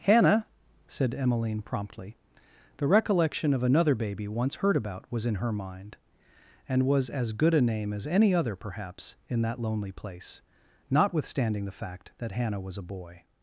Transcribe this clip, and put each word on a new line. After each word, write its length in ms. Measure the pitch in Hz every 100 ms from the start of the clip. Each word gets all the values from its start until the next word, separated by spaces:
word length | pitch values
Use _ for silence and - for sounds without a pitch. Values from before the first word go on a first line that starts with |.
"Hannah," 420 | - 233 170 220 - _ _ _ _
said 260 | - 127
Emmeline 480 | 139 127 120 113 110
promptly. 560 | - 110 101 - 98 - _ _ _ _ _ -
The 100 | 143
recollection 640 | 202 - 185 160 - 151
of 80 | 135
another 320 | 123 147 156
baby 340 | 117 107 101 104
once 280 | 110 131
heard 200 | - 202
about 300 | 160 107 92 -
was 160 | 120 113
in 80 |
her 160 | 101 120
mind; 440 | 107 95 92 101 - _ _ _ _ _ _ -
and 200 | 131 131
was 200 | 139 131
as 260 | 135 117
good 200 | 107 160
a 80 | 160
name 320 | 120 110 104
as 140 | 104 120
any 260 | 180 220
other, 220 | 180 131
perhaps, 600 | 95 104 90 92 - - - _
in 140 | 120
that 180 | 113 127
lonely 320 | 113 110 98
place, 500 | - 101 90 - - _ _ _ _ _
notwithstanding 760 | 139 196 165 - - 117 104
the 80 | 98
fact 400 | - 95 90 - _
that 120 | 117
Hannah 300 | 95 120 101
was 160 | 92 92
a 120 | 87
boy. 340 | 95 87 92 _ _